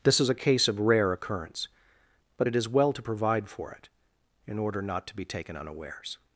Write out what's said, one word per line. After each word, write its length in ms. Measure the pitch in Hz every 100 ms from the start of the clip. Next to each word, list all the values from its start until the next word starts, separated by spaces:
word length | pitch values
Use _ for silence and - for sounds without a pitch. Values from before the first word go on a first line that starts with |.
This 160 | 135 -
is 100 | 127
a 60 |
case 320 | 127 147 127 -
of 120 | 104
rare 320 | 107 113 98
occurrence; 540 | 92 - 98 85 - - _ _ _ _ _ _ _
but 120 | 123
it 80 |
is 140 | 117 110
well 240 | 131 143
to 100 | 135
provide 480 | 113 110 110 113 101
for 220 | - 80
it, 180 | - - _ _ _ _ _
in 140 | - 107
order 220 | 107 101
not 260 | 98 90 -
to 80 |
be 100 | -
taken 320 | 90 98 82 78
unawares. 640 | 76 78 76 - - - _